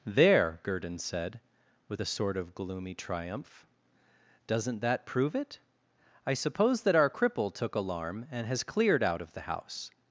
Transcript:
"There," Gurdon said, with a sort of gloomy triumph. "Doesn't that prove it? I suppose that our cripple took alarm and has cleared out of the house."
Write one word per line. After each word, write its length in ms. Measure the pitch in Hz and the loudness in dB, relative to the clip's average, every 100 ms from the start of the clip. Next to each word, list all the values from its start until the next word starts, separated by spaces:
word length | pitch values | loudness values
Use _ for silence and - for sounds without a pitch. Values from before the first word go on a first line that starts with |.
"There," 540 | 113 104 180 170 82 85 | 0 6 8 8 4 -2
Gurdon 340 | - 92 87 85 | -4 -4 -4 -8
said, 420 | - 90 85 113 _ _ _ _ _ | -6 -4 -4 -8 _ _ _ _ _
with 140 | 107 | -6
a 60 | |
sort 320 | 104 - 101 95 | -6 -2 -2 -2
of 180 | 87 | -4
gloomy 400 | 90 92 92 92 | -8 -8 -6 -8
triumph. 720 | 90 - 87 85 110 165 - _ _ _ _ _ _ _ _ - | -10 -6 -6 -4 -8 -10 -20 _ _ _ _ _ _ _ _ -2
"Doesn't 320 | 113 110 110 | -2 0 -2
that 280 | 120 123 - | 0 -2 0
prove 280 | 127 143 | 0 2
it? 240 | 247 285 - _ _ _ _ _ - | 0 -6 -12 _ _ _ _ _ -10
I 100 | - | -4
suppose 480 | 135 151 - 226 254 | -2 -2 2 2 4
that 120 | 208 | 4
our 160 | 165 143 | 6 4
cripple 420 | - 240 - 101 | 4 0 2 -2
took 240 | - 117 | -2 -2
alarm 520 | 107 95 87 82 101 127 | -2 -2 -2 -4 -6 -8
and 140 | 123 | -8
has 180 | 113 127 | -4 -4
cleared 400 | - 214 226 147 | -4 0 4 4
out 200 | 101 85 | 2 0
of 100 | 82 | -6
the 160 | - 90 | -10 -6
house." 420 | 82 - - - _ _ | -8 -8 -14 -14 _ _